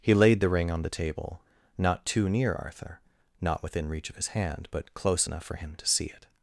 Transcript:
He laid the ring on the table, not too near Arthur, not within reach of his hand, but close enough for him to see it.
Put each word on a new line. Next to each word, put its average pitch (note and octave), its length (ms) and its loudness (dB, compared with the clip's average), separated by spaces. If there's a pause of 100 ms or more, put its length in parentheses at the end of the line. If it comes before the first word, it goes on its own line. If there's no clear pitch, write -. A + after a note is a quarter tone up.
He A2 120 6
laid G#2+ 260 8
the F#2+ 100 4
ring F2 220 2
on E2 100 -2
the D#2+ 80 -4
table, E2 520 -6 (360)
not F2+ 280 0
too G#2 220 0
near A2 280 0
Arthur, - 460 -12 (400)
not E2+ 220 -2
within D#2 260 -4
reach D#2 200 -6
of - 80 -14
his - 120 -6
hand, F2+ 420 -4
but - 240 -8
close F#2 320 0
enough D2+ 200 -6
for - 140 -10
him D#2 220 -12
to - 80 -12
see - 200 0
it. - 200 -16 (160)